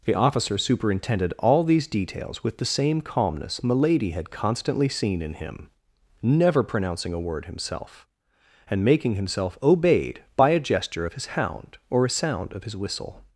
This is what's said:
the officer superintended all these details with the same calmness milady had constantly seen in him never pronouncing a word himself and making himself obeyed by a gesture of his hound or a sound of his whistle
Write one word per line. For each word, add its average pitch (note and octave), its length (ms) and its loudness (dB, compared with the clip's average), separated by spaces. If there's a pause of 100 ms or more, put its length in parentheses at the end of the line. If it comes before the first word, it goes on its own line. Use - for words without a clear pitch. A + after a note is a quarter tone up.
the G#2 100 2
officer A2+ 420 2
superintended G2+ 800 0
all C#3+ 260 4
these D#3+ 220 2
details - 580 -6
with A#2 140 -2
the B2 80 -4
same D3+ 360 0
calmness E2 640 -2
milady B2+ 480 2
had E2+ 200 -6
constantly B2 580 0
seen G2 320 -2
in D#2 140 -6
him - 340 -12 (540)
never D3+ 400 4
pronouncing F#2 500 -2
a E2+ 60 -4
word E2 260 -4
himself - 640 -10 (600)
and G2 160 0
making C3 300 4
himself F#2+ 480 -4
obeyed D3 640 2 (120)
by C3+ 160 6
a E3+ 80 4
gesture F#2 460 -2
of E2+ 120 -4
his - 120 -10
hound - 520 -6 (100)
or B2+ 160 4
a B2 100 -4
sound C3+ 400 -4
of G2 120 -10
his G#2 120 -8
whistle - 460 -8 (120)